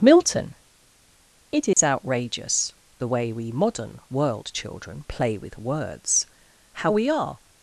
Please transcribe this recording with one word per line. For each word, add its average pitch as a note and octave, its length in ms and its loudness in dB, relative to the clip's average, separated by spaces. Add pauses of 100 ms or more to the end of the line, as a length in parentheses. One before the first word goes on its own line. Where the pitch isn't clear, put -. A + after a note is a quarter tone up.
MILTON C#4 520 6 (960)
It D4 180 0
is F#3+ 140 4
outrageous, - 880 -2 (240)
the B2+ 100 -4
way A#2+ 240 0
we A#2 200 -6
modern A#2+ 480 -2 (100)
world C3 440 -2
children - 560 -12
play A2+ 280 -2
with - 220 -14
words. A2+ 680 -4 (460)
How - 220 -2
we A3 160 2
are A#3+ 300 -2 (240)